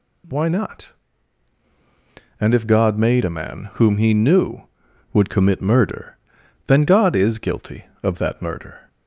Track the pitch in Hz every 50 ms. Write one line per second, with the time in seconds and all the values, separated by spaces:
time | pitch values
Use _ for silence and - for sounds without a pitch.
0 | _ _ _ _ _ 165 131 147 160 165 165 202 220 - - - - - _ _
1 | _ _ _ _ _ _ _ _ _ _ _ _ _ _ _ _ _ _ _ _
2 | _ _ _ - _ _ _ _ 107 110 120 120 110 107 110 110 113 110 104 107
3 | 110 117 123 123 117 87 85 82 78 - - - 98 104 - - 117 110 101 101
4 | 113 110 110 107 107 127 175 196 117 - - - - _ _ _ _ _ _ _
5 | _ _ - 104 98 - - 101 95 98 95 - - 95 113 131 113 - - -
6 | - - _ _ _ _ _ _ _ _ _ _ _ - 131 147 151 143 180 220
7 | 220 180 135 95 95 110 110 110 - 92 69 62 - - 67 - - _ _ _
8 | - 98 87 - 90 - - _ 85 85 80 - - 76 - - - _ _ _
9 | _